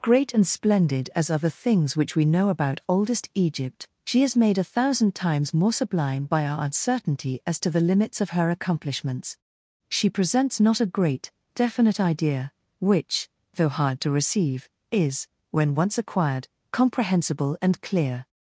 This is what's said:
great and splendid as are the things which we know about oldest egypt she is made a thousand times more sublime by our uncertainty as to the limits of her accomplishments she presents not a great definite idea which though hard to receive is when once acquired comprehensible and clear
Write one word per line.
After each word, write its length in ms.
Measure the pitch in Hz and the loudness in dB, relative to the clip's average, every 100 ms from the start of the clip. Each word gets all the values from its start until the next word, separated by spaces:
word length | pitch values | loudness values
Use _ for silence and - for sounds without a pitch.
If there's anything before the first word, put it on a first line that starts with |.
great 320 | 233 254 277 | 4 2 4
and 140 | 226 185 | 2 2
splendid 640 | - 214 208 165 135 127 | 2 2 2 2 0 -2
as 160 | 175 156 | -2 0
are 80 | 156 | 0
the 140 | 160 | -2
things 440 | - 247 202 143 | -2 0 2 2
which 200 | 151 147 | 0 0
we 100 | 160 | 2
know 240 | 151 170 202 | 2 2 2
about 320 | 160 143 135 - | 0 -2 -2 -2
oldest 400 | 185 208 240 - | 0 0 -4 -4
egypt 520 | 202 170 - 131 _ - _ | -2 -2 -2 -8 _ -20 _
she 200 | - 247 | -2 2
is 120 | 269 | 2
made 220 | 240 220 190 | 4 2 2
a 60 | |
thousand 500 | 180 240 269 254 214 | -2 -2 0 2 0
times 400 | - 175 147 147 | 0 -2 0 0
more 180 | 156 196 | 2 2
sublime 540 | 226 254 175 143 135 | 0 -2 -2 -2 -4
by 180 | 143 156 | -2 -2
our 200 | 147 147 | -2 -4
uncertainty 760 | 143 - - 247 - 139 131 131 | -4 -4 -2 -2 -2 -4 -4 -6
as 140 | - 165 | -6 -4
to 100 | 180 | -2
the 140 | 165 | 0
limits 360 | 170 190 214 - | 2 2 0 -2
of 120 | 202 | -4
her 180 | 175 170 | 0 -2
accomplishments 880 | 170 - 160 147 127 139 127 - - _ _ _ _ _ | -2 -2 -4 -4 -6 -6 -6 -10 -16 _ _ _ _ _
she 200 | - 202 | 0 0
presents 500 | 202 175 247 269 - | 0 0 2 0 2
not 220 | 214 220 | 2 4
a 100 | 214 | 0
great 400 | 202 170 131 - _ _ | 2 0 0 -8 _ _
definite 460 | - 240 - 226 202 | -2 -2 2 2 2
idea 520 | 180 156 156 135 139 _ _ _ | 0 0 0 -2 -6 _ _ _
which 500 | 185 190 - - - _ _ | 0 0 0 -8 -8 _ _
though 160 | - 156 | -2 0
hard 320 | 139 143 131 | 0 -2 -2
to 80 | 151 | -2
receive 640 | 143 139 220 156 131 - _ _ | -2 0 0 -2 -4 -10 _ _
is 380 | 226 151 135 - _ _ | 0 0 -2 -10 _ _
when 240 | 156 151 | 0 0
once 240 | 143 190 240 | 0 0 -2
acquired 480 | - 190 151 131 - _ _ | -2 -2 0 -2 -8 _ _
comprehensible 840 | - 247 - 190 180 - 147 139 151 | 0 0 2 0 0 0 -2 -2 0
and 180 | 185 180 | 0 0
clear 440 | - 190 139 123 - _ | -2 -2 0 -4 -10 _